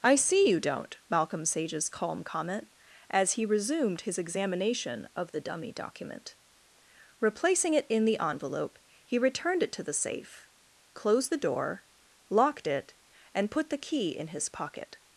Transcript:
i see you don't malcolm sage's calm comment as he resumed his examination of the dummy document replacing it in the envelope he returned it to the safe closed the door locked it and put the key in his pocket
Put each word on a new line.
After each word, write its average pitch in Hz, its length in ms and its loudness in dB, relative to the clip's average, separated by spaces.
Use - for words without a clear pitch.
i 254 120 8
see 381 340 6
you 175 100 4
don't - 380 -2
malcolm 160 360 0
sage's 160 440 -2
calm 165 340 -4
comment 175 500 -6
as 190 240 2
he 226 100 0
resumed 214 580 0
his - 160 -6
examination 185 960 -2
of 175 160 -6
the 156 80 -4
dummy 165 320 -8
document - 640 -12
replacing 330 540 2
it 294 160 4
in 220 160 4
the 220 120 4
envelope 147 600 -4
he 247 140 -2
returned 285 440 2
it - 120 0
to 170 100 -10
the 147 100 -6
safe - 540 -6
closed 233 380 2
the 320 80 -2
door 143 480 -2
locked 247 380 2
it 139 260 -2
and 202 160 0
put 311 200 -2
the 285 80 -2
key 247 380 -2
in 160 120 -6
his 165 220 -6
pocket - 480 -10